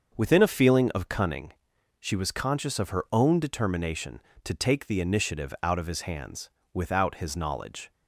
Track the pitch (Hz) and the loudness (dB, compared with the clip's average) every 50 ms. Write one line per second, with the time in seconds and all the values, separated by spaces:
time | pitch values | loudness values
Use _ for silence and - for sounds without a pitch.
0 | _ _ _ - 110 - 156 180 214 208 - - 131 127 131 131 127 113 - 98 | _ _ _ -4 4 6 6 6 6 4 6 6 6 8 8 6 4 2 0 -4
1 | 90 _ - - 101 87 73 67 65 78 - _ _ _ _ _ _ _ _ _ | -4 _ -2 0 0 0 -2 -6 -10 -14 -20 _ _ _ _ _ _ _ _ _
2 | - - 110 92 95 - - - - 131 143 143 - 143 - - 98 - - 90 | -6 -4 -2 -2 -2 -4 -4 -4 -2 -2 -2 -2 -4 -6 -4 -4 -4 -2 -2 -4
3 | - _ - 113 127 151 170 175 156 139 - - 117 98 90 85 85 82 80 - | -2 _ 2 4 4 4 4 2 0 -4 -4 -2 -2 0 0 -2 -2 -4 -4 -6
4 | - 69 58 - _ _ _ - _ - - - - 123 139 139 - - 110 92 | -10 -12 -14 -16 _ _ _ -14 _ -8 -6 -2 0 0 0 0 -2 -4 -2 -2
5 | 87 90 101 107 - - 85 73 71 67 - - - 87 87 87 82 85 82 - | 0 2 0 0 0 -2 -4 -6 -6 -8 -8 -4 -2 -2 0 -2 -2 -6 -8 -6
6 | - - 85 73 65 50 - - - _ _ _ _ _ _ 92 87 - 92 95 | -6 -6 -8 -8 -8 -12 -14 -16 -16 _ _ _ _ _ _ -6 -4 0 0 0
7 | 95 85 - - 90 78 - 87 80 76 69 58 - 52 - - - - _ _ | 0 0 -2 -6 -8 -6 -4 -4 -4 -4 -6 -6 -10 -12 -14 -16 -18 -18 _ _
8 | _ | _